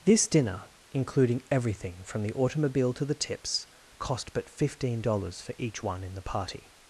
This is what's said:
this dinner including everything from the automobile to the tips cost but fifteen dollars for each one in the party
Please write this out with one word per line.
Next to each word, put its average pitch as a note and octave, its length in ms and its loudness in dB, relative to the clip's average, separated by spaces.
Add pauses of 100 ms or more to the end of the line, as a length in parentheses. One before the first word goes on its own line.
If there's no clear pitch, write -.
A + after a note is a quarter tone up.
this G#3+ 240 6
dinner A2+ 400 2 (280)
including B2+ 580 4
everything G2 540 -2
from G#2+ 180 -4
the G#2 100 -2
automobile C3 600 2
to C#3+ 120 -4
the D3 100 -2
tips - 520 -6 (320)
cost - 340 -4
but - 160 -4
fifteen B2+ 520 -2
dollars G#2 400 -2
for - 180 -10
each A#2 240 -6
one F#2+ 240 -4
in F#2 100 -10
the F#2+ 80 -10
party - 480 -6 (200)